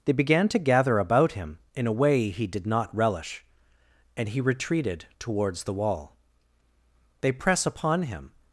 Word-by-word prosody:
They 145 - +3
began 155 +8 +4
to 235 - +1
gather 130 - +4
about 100 - +4
him 85 -5 -11 0.2
in 120 -2 -2
a - - 0
way 130 -1 +3
he 110 +2 -4
did 95 0 -8
not 110 -1 -2
relish, 105 -9 -2 0.7
and 110 - -3
he 135 +5 -2
retreated 130 - -2
towards 100 -6 -3
the 100 - -5
wall. 100 - -4 1.0
They 135 0 +2
press 185 +6 +1
upon 165 +2 0
him. 80 - -9
115 Hz, 160 wpm, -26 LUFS, 100-145 Hz, 1.0 s, began